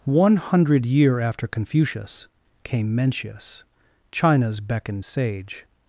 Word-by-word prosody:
One 185 Hz, +10 st, +5 dB
hundred 165 Hz, -8 st, +3 dB
year 135 Hz, 0 st, +4 dB
after 115 Hz, 0 st, -3 dB
Confucius 115 Hz, -1 st, -1 dB, 0.4 s
came 110 Hz, -3 st, -3 dB
Mencius, 130 Hz, -, -4 dB, 0.5 s
China's 130 Hz, -10 st, +2 dB
beckoned 105 Hz, -2 st, -6 dB
sage. 105 Hz, -7 st, -5 dB
125 Hz, 100 wpm, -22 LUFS, 110-150 Hz, 0.5 s, One